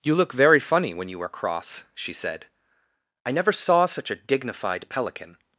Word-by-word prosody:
You 155 +1 +2
look 185 0 +2
very 145 +4 +8
funny 165 - 0
when 90 +1 -8
you 90 -1 -11
are 90 - -5
cross," 85 0 -6
she - - -7
said." - - -8 0.8
I 125 - -2
never 185 +8 +3
saw 175 -2 +4
such 180 - -5
a - - -3
dignified 130 -5 -3
pelican." 85 +2 -7
135 Hz, 185 wpm, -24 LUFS, -, 0.8 s, very